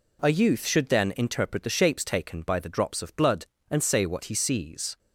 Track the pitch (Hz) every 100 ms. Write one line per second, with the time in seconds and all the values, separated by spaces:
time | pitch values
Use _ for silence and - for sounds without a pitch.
0 | _ _ 147 156 226 117 - 160 135 117
1 | 98 - 120 - 104 101 117 - 180 135
2 | - 95 - 82 80 92 85 101 101 -
3 | 87 - 151 95 - _ _ 147 - 120
4 | 90 87 - 107 - 123 76 - - -
5 | _